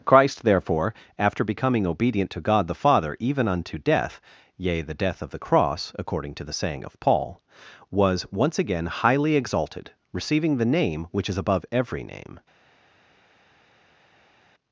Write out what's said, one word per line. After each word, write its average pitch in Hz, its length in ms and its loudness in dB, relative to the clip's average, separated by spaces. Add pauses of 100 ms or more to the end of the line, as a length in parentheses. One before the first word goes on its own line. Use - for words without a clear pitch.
Christ 135 380 6
therefore, 92 500 2 (240)
after 104 260 0
becoming 110 420 0
obedient 98 460 0
to 90 100 -8
God 104 260 0
the 80 80 -6
Father 98 440 2
even 131 280 -2
unto 87 300 -2
death, 101 440 -2 (360)
yea, 87 240 -2
the 76 120 -8
death 90 280 -2
of 78 100 -10
the 78 80 -10
cross, - 580 0
according 73 380 -6
to - 80 -12
the 76 100 -8
saying 76 300 -4
of - 160 -16
Paul, 78 420 0 (480)
was 95 420 2
once 123 280 0
again 92 280 -2
highly 143 500 2
exalted, 98 560 -2 (200)
receiving 151 440 0
the 117 80 2
name 110 460 0
which 101 180 -2
is 95 100 -2
above 92 340 2
every 117 320 -2
name. 50 360 -14 (2250)